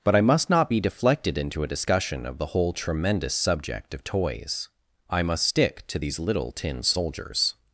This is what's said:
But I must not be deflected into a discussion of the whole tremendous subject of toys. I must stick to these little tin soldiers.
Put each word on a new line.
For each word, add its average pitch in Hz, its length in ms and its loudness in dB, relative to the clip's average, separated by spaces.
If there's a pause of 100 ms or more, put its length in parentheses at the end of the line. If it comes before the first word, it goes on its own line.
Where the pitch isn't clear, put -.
But 101 120 4
I 104 60 8
must 131 280 4
not 170 220 4
be 113 100 2
deflected 98 580 2
into 73 260 -2
a 73 40 -2
discussion 73 580 -2
of 64 120 -8
the 76 100 -4
whole 87 260 0
tremendous 82 640 -2
subject - 600 -4
of 69 100 -10
toys. 69 680 -4 (400)
I 90 140 0
must 85 240 0
stick - 400 0
to - 120 -4
these 71 220 -4
little 82 320 -2
tin 65 320 -6
soldiers. - 720 -2 (200)